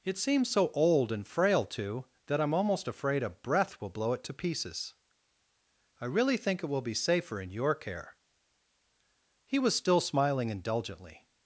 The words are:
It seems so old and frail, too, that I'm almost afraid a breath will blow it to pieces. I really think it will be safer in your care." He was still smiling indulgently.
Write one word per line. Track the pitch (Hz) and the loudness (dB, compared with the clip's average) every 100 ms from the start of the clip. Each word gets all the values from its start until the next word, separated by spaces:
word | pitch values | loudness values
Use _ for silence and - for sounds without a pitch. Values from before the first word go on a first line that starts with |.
It | 190 190 | -6 -4
seems | - 277 247 | 2 2 4
so | 208 180 | 2 2
old | 143 165 160 117 | 4 4 6 4
and | 110 104 | -2 -4
frail, | - 190 180 | 2 4 4
too, | 101 - 101 117 - _ | 0 -4 -4 -6 -10 _
that | - 147 | -4 0
I'm | 151 | 2
almost | 160 208 190 - | 2 2 0 -2
afraid | - 139 139 | -4 -2 0
a | 113 | -2
breath | 90 - 165 185 - | -6 0 0 0 -4
will | 101 | -10
blow | 107 110 | -4 -2
it | 123 | -2
to | - | -6
pieces. | 135 180 160 - - - _ _ _ _ _ _ _ _ _ _ _ | -6 -4 -4 -6 -8 -12 _ _ _ _ _ _ _ _ _ _ _
I | |
really | 123 170 262 254 | -2 0 2 0
think | 196 190 | -2 -2
it | 151 | -2
will | 139 | -2
be | 120 | -2
safer | 107 - 175 170 104 | -2 2 0 0 -8
in | 92 | -6
your | 101 139 | -2 -2
care." | 151 - 87 - _ _ _ _ _ _ _ _ _ _ _ _ _ | -2 -4 -8 -10 _ _ _ _ _ _ _ _ _ _ _ _ _
He | _ 277 | _ 0
was | 254 | 2
still | - - 180 | 0 2 2
smiling | - 143 143 135 117 | 2 0 2 0 -2
indulgently. | 101 101 117 110 90 90 - _ _ | -4 -2 -2 -4 -12 -16 -20 _ _